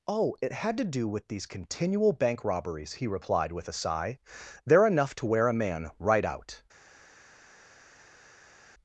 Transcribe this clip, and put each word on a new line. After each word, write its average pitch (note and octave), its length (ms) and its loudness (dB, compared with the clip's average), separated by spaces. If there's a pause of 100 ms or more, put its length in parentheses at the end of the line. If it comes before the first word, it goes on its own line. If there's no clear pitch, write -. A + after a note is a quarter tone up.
"Oh, G3+ 340 0
it B2+ 100 -2
had A3 260 -2
to C4 60 -2
do C3 240 -2
with G#2 200 -4
these G2+ 180 -8
continual F#3+ 640 0
bank A#2+ 320 0
robberies," E2+ 500 -4
he B2+ 140 -4
replied F2 440 0
with E2+ 160 -8
a E2 120 -8
sigh. E2+ 380 -4 (480)
"They're F3+ 220 8
enough D3 340 2
to A#2+ 60 -4
wear A2 200 4
a B2 60 2
man F2 460 -2
right G#2 260 2
out. - 380 -8 (2250)